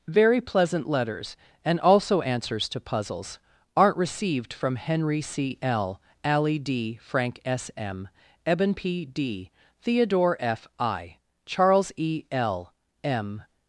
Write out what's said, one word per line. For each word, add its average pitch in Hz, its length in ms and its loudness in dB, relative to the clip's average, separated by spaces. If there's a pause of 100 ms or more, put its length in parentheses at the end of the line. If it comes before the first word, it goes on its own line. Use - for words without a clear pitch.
Very 220 340 6
pleasant 180 460 0
letters, 117 500 -2 (260)
and 165 160 2
also 190 420 6
answers 120 480 -2
to 127 100 -6
puzzles, 104 600 -6 (380)
aren't 190 200 6
received 170 560 -2
from 131 220 -2
Henry 156 460 -2
C. 135 400 -6
L., 107 400 -2 (220)
Allie 151 360 2
D., 120 420 -4
Frank 123 440 -2
S. 127 320 -4
M., 95 320 -8 (360)
Eben 190 280 0
P. 180 320 -4
D., 127 440 -6 (320)
Theodore 196 580 2
F. 117 280 -2 (100)
I., 90 400 -4 (280)
Charles 190 500 2
E. 160 360 -4
L., 104 420 -4 (300)
M. 107 400 -4 (240)